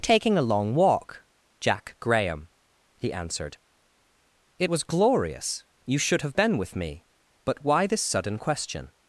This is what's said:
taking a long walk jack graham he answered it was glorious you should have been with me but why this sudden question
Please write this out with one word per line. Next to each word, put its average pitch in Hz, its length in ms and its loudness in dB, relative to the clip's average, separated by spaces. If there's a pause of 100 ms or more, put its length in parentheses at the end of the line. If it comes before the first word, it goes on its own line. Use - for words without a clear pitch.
taking 220 340 4
a 175 60 4
long 107 320 2
walk 160 520 2 (340)
jack - 400 -2
graham 92 500 0 (480)
he - 160 -4
answered 85 440 -8 (1000)
it 180 140 -2
was 165 140 -2
glorious 165 840 0 (200)
you 135 120 0
should 165 240 0
have 143 140 -8
been 202 220 2
with 92 180 -4
me 82 300 -8 (380)
but 131 220 -4
why 156 200 2
this 208 160 -2
sudden 104 360 -2
question 80 540 -6 (160)